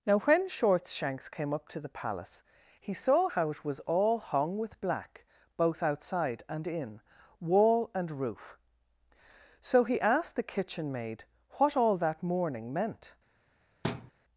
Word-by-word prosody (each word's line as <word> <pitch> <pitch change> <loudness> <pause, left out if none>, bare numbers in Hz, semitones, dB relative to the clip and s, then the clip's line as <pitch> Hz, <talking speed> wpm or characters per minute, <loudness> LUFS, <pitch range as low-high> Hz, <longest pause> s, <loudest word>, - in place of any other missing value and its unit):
Now 205 0 +5
when 315 - +5
Shortshanks 180 - +2
came 145 -2 -5
up 150 0 -5
to - - -5
the - - -12
palace, - - -3 0.4
he 200 - -7
saw 300 - +4
how 170 - 0
it 150 - -10
was 145 -2 -4
all 205 +7 +2
hung 160 -1 -1
with 225 0 -6
black, - - -5 0.3
both 165 0 +1
outside 150 -3 -1
and 155 +2 -6
in, 140 -11 -6 0.4
wall 215 +6 +4
and 180 -3 -3
roof; 130 -9 -7 1.0
so 250 -1 +5
he 245 +1 0
asked 250 - +2
the 240 -4 -4
kitchen 180 -6 -3
maid 115 -4 -8 0.3
what 285 +1 +4
all 225 -5 +5
that 160 0 -2
mourning 160 -10 -3
meant? 210 +9 -4
175 Hz, 145 wpm, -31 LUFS, 150-220 Hz, 1.0 s, Now